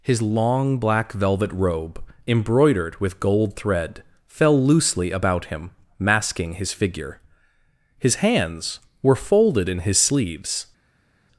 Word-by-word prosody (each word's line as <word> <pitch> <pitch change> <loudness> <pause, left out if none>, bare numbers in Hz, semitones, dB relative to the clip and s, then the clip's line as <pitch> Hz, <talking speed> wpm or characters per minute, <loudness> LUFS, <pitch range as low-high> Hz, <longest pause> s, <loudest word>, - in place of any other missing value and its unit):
His 125 -3 0
long 120 +5 0
black 110 0 0
velvet 100 0 -1
robe, 85 -4 -4 0.2
embroidered 115 - +2
with 95 -2 -5
gold 100 +1 0
thread, 85 -6 -4 0.2
fell 150 -2 +3
loosely 135 - +2
about 90 -2 -1
him, 80 +4 -11 0.3
masking 95 -4 0
his 95 +1 -5
figure. 100 -4 -6 0.8
His 130 -2 +3
hands 85 - -1 0.2
were 135 0 +5
folded 205 - +2
in 90 -1 -4
his 95 +1 +2
sleeves. 120 - +1
105 Hz, 120 wpm, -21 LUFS, 90-130 Hz, 0.8 s, were